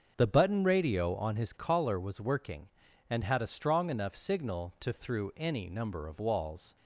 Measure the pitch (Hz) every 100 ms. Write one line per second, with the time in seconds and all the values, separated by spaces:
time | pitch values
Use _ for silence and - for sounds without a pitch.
0 | _ - 117 139 190 202 185 190 165 95
1 | 87 92 107 107 113 - - 170 139 95
2 | 95 98 104 139 - 76 - _ - _
3 | _ 117 92 131 113 - 147 160 180 120
4 | 101 - - 196 131 87 87 - - -
5 | - 117 101 - 160 139 87 110 113 87
6 | 76 78 110 101 78 80 - -